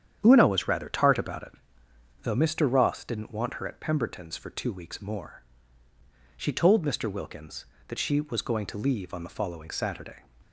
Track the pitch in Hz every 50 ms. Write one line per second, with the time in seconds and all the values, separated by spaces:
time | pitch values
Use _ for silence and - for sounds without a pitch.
0 | _ _ _ _ - 220 262 254 170 110 98 92 - - 87 82 - - - -
1 | - 139 131 - 90 - 82 78 - - - - _ _ _ - - _ - -
2 | - _ - - - 123 107 120 156 156 - - 160 127 127 135 120 90 - -
3 | - - 120 107 107 - 107 107 120 117 - - 98 92 - _ - - 156 147
4 | 120 90 - - 85 82 - - - 87 - - - 127 98 92 85 - - -
5 | 101 98 107 98 82 - - - _ _ - _ _ _ - - - _ _ _
6 | - - _ _ - - _ - - 151 131 - - 180 214 208 156 147 - -
7 | - 107 92 101 78 - - 78 78 80 - - - - _ - - - 120 -
8 | - - 143 147 151 147 120 107 - - 117 110 104 - - 101 110 143 131 104
9 | 92 - - 87 85 - - - 104 90 85 82 76 80 - - 117 101 90 -
10 | - - - - - _ _ - - -